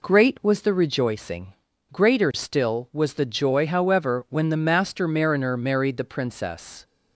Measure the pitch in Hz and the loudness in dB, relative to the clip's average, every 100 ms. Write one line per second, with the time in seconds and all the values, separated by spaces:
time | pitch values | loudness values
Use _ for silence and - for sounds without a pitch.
0 | - 196 254 - 208 208 214 185 165 135 | 6 6 6 4 0 2 2 2 0 2
1 | 120 107 - 87 92 - _ _ _ - | 0 -2 -8 -10 -10 -20 _ _ _ 0
2 | 208 254 165 117 - 147 120 113 123 147 | 2 4 0 -2 -2 0 0 -2 -6 -4
3 | 151 - 135 - 139 135 156 180 185 190 | -2 -2 -4 0 0 2 0 0 2 2
4 | 143 123 - 147 160 156 160 170 196 - | 0 -4 -4 -2 0 0 2 0 -2 -4
5 | 175 156 156 147 127 123 127 135 135 127 | -2 0 0 0 -2 -2 -2 0 -2 -4
6 | 131 - 123 - 90 85 - - - _ | -8 -6 -6 -6 -8 -8 -16 -20 -20 _
7 | _ | _